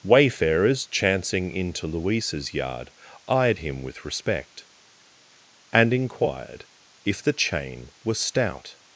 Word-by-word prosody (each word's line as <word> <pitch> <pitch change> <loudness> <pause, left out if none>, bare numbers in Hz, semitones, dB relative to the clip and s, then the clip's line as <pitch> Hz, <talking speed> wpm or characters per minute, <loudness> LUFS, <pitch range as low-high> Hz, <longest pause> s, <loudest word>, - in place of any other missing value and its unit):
Wayfarers 135 - +5
chancing 95 -2 +1
into 90 -3 -4
Louisa's 85 - -2
yard 65 -1 -5 0.4
eyed 130 -3 +3
him 70 -4 -7
with 65 -1 -11
respect, - - -4 1.1
and 115 +1 +6
inquired 125 -1 -2 0.4
if - - -2
the - - +2
chain 60 -3 -2
were 115 0 -1
stout. - - -2
95 Hz, 105 wpm, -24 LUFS, 70-115 Hz, 1.1 s, and